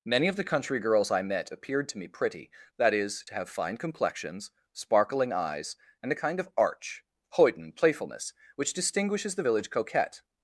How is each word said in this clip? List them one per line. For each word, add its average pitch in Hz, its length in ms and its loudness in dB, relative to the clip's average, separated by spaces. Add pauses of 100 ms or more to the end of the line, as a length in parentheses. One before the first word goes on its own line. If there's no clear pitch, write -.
Many 123 240 2
of 190 80 0
the 196 80 -4
country 139 360 -2
girls 107 320 4
I 95 100 2
met 98 300 -4
appeared 139 380 -4
to - 100 -10
me 87 80 -10
pretty 98 420 -4 (280)
that 117 140 6
is, 104 340 0
to 101 100 -16
have 92 140 -6
fine 95 280 -4
complexions, 101 760 -4 (180)
sparkling 120 640 2
eyes, 78 420 -4 (280)
and 127 80 -4
a 151 40 2
kind 160 240 -4
of - 160 -8
arch, - 480 0 (300)
hoyden 80 420 4
playfulness 101 580 0 (240)
which - 180 -4
distinguishes 202 600 -2
the 190 80 -2
village 113 300 2
coquette. - 500 -2 (220)